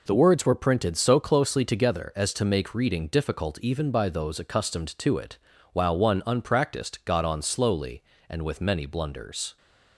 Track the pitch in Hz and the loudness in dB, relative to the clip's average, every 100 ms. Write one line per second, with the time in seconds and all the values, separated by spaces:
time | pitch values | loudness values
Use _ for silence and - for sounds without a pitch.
0 | - 101 175 175 - 123 135 127 90 82 | 2 4 6 6 2 2 2 2 0 0
1 | - 143 - 147 139 139 120 107 123 87 | 4 4 4 2 2 0 0 2 2 0
2 | - 98 101 - 101 98 92 113 123 87 | -8 -2 -2 0 2 2 0 -2 0 -2
3 | 80 143 - - 78 - 120 131 151 117 | 0 0 0 -4 -4 -4 -4 -2 0 0
4 | 101 80 76 80 87 110 - 87 82 - | 0 -2 -4 -6 -2 -2 -2 -6 -6 -2
5 | 147 85 60 - _ - _ 90 90 85 | 0 0 -4 -18 _ -20 _ 0 2 4
6 | 110 101 113 120 - 120 - 62 - - | 4 2 0 -4 0 0 0 -6 -10 -10
7 | - 85 80 78 76 - 120 85 65 60 | -2 0 0 -2 -4 0 0 0 -4 -10
8 | _ _ _ 82 78 76 95 90 71 82 | _ _ _ -6 -4 -2 -2 -2 -4 -4
9 | 76 69 52 - - _ _ _ _ | -6 -8 -12 -10 -10 _ _ _ _